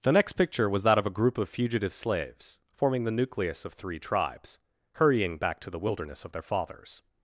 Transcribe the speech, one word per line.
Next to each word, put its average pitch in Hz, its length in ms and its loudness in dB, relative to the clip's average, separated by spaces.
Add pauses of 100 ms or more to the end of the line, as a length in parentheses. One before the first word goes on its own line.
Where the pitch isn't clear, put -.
The 131 80 4
next 196 220 4
picture 120 340 0
was 101 140 0
that 107 160 6
of 101 80 2
a 101 60 0
group 110 260 2
of 101 100 0
fugitive 117 460 -2
slaves, 85 640 -4 (140)
forming 131 320 0
the 113 80 -2
nucleus 113 540 -2
of 87 80 -10
three 87 260 -8
tribes, 80 580 -4 (360)
hurrying 110 440 2
back 85 220 -2
to - 100 -12
the 87 80 -8
wilderness 82 480 -4
of - 80 -12
their 82 100 -8
fathers. - 600 -6 (220)